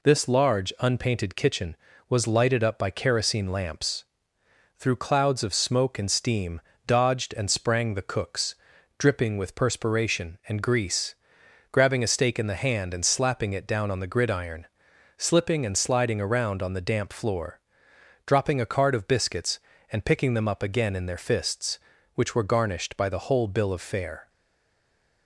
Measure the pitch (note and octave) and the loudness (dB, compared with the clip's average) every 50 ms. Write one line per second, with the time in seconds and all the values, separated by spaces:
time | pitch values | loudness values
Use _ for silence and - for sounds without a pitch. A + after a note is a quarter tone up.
0 | _ C#3 D3+ - - - A#2+ C3 C#3+ C3+ A2+ G2 F#2+ - - - - B2 B2+ A#2 | _ 6 4 6 4 2 2 4 4 4 2 0 -2 -4 -4 0 0 2 2 0
1 | - B2+ B2 G#2+ A2+ F#2 - - - C#3 - - G2 E2+ D#2 _ _ _ - - | 0 -2 -2 0 -2 -6 -4 0 0 0 0 0 -6 -6 -8 _ _ _ -20 -20
2 | _ _ B2+ B2 A2 A#2+ G#2+ A2+ A#2+ C3 C3 A#2+ A2 A2 A2 _ G2+ G2 - - | _ _ 0 2 2 4 4 4 4 4 4 4 2 2 0 _ -4 -4 -4 0
3 | - C#3 A#2+ A2+ G2+ - - A2 G2 F#2 F#2 G2 F#2 E2 D#2 - - - - - | 0 2 2 2 2 0 -2 -2 -2 -2 -2 -4 -4 -6 -6 -6 -6 -6 -6 -6
4 | - _ _ _ _ _ _ _ _ _ _ _ _ _ _ _ - C3 B2 - | -12 _ _ _ _ _ _ _ _ _ _ _ _ _ _ _ -2 -2 0 0
5 | - - D3 C#3 C#3 C#3+ C3+ B2 - G2+ - - - - B2 B2 C3 C3 - - | 0 0 2 2 4 2 0 0 -2 -2 -2 -2 -2 0 2 2 0 0 -2 -4
6 | G2+ F#2+ - - - B2 A#2 G#2 F#2 E2+ E2+ E2 _ _ _ _ _ - A#2+ A#2+ | -2 -2 -2 0 0 0 -2 0 -2 -4 -8 -10 _ _ _ _ _ 2 2 4
7 | B2 B2+ C3 B2+ - - - - G2+ G2 - - - A#2+ A#2 A#2 A#2 A2+ G#2 G2 | 4 2 0 -2 -4 -8 -6 -6 -2 -2 -2 -2 0 0 0 2 0 -2 -2 -4
8 | - - - A2 - - - - - - - _ _ _ - - _ _ _ _ | -6 -4 -4 -4 -4 -4 -6 -6 -6 -6 -6 _ _ _ -20 -20 _ _ _ _
9 | - C#3+ - - B2+ A2 G#2 G2+ F#2+ - - - C3 A#2+ - - - A2+ A2 A2+ | 2 2 2 2 -2 -2 0 -2 -4 -6 -2 0 0 0 0 -2 -2 0 0 0
10 | A2+ G#2+ - - F2+ E2+ F2 - _ - G#2+ G#2 G2+ B2 B2 A#2+ G2+ F2 - - | 0 0 -2 -4 -6 -10 -12 -16 _ -6 -4 -2 0 0 0 0 0 -2 -4 -4
11 | - - - _ _ _ _ _ - - - _ _ _ - C3+ C3 C3+ C3+ B2+ | -4 -6 -10 _ _ _ _ _ -20 -20 -20 _ _ _ 4 4 4 6 4 2
12 | A#2 G#2 - - C#3 B2 - - A2 G#2 F#2+ - - C3+ A#2+ G#2 F#2+ F2+ F2+ F2+ | 2 0 2 2 2 2 2 0 -2 -2 -4 -2 0 0 0 0 -2 -4 -4 -2
13 | F2 - - - C3 B2+ B2 - A2+ G2+ G2 F#2+ - - A2 G#2+ G#2+ G2+ F#2+ F#2 | 0 0 0 2 0 0 0 0 -2 -2 -2 -4 -2 -2 -2 0 0 -2 -2 -4
14 | F#2+ F#2 - A#2+ B2 A2+ G2+ F2+ F2 E2+ E2 D#2+ E2 _ _ _ _ _ _ _ | -4 -2 2 2 2 2 0 -2 -4 -6 -10 -12 -14 _ _ _ _ _ _ _
15 | _ _ _ - - - E3+ E3+ E3+ - E3+ D3+ C3 G2+ G2 - - - B2+ B2 | _ _ _ -6 -2 4 4 4 4 4 0 0 0 0 0 -2 0 2 2 2
16 | B2 A#2 A2 G#2 G2+ G2 A#2+ B2 A#2+ G#2+ G2 F#2+ F#2+ F#2 F#2 F#2+ F2+ - A2 G#2+ | 2 2 0 -2 0 0 0 0 0 0 -2 -2 -4 -4 -4 -4 -2 0 0 -2
17 | G2+ - - - - A2+ G2 F2 D#2+ D#2+ - _ _ _ _ _ _ _ _ - | -2 -6 -8 -4 -2 -2 -2 -2 -4 -8 -12 _ _ _ _ _ _ _ _ -20
18 | - - - _ _ - C#3 C#3 - - D3+ C3 A#2 - - C#3 C#3 C#3 C3 A2+ | -20 -20 -20 _ _ 2 2 2 4 2 0 0 -2 0 2 2 2 4 2 0
19 | F#2+ - C3+ A#2 - - - F2 - - - - _ _ _ _ _ _ - G#2+ | 0 0 0 0 0 -2 -4 -6 -4 -6 -6 -6 _ _ _ _ _ _ -6 -4
20 | - - D#3+ - - C3 A#2+ A2 A2 G#2+ G2 _ G#2 G2+ G2 A#2+ A2+ G#2 F#2+ F#2 | 0 0 0 2 2 0 0 2 0 0 -2 _ -4 -2 0 0 0 0 -2 -2
21 | F2+ F2+ F2 - - - B2 F#2 - - - _ - - - - _ _ _ _ | -4 -6 -6 -8 -2 0 0 0 0 -4 -6 _ -6 -8 -8 -8 _ _ _ _
22 | _ _ _ - A#2+ - - B2 G#2+ F#2+ A#2 A#2 A2+ G#2 F2+ E2 - - - - | _ _ _ -2 -2 0 0 -2 0 2 2 2 2 0 -2 -6 -6 -10 -4 -2
23 | G2+ G2 F2+ - - - C#3 B2+ A#2 G#2 F#2 A2+ G#2 G2 F#2 E2+ - - - G2 | -2 -2 -2 -4 -2 0 0 2 2 0 0 0 0 0 -2 -4 -6 -6 -4 -4
24 | F2 D#2+ D#2 - - _ _ _ _ _ _ _ _ _ _ _ _ _ _ _ | -4 -6 -10 -12 -16 _ _ _ _ _ _ _ _ _ _ _ _ _ _ _
25 | _ _ _ _ _ | _ _ _ _ _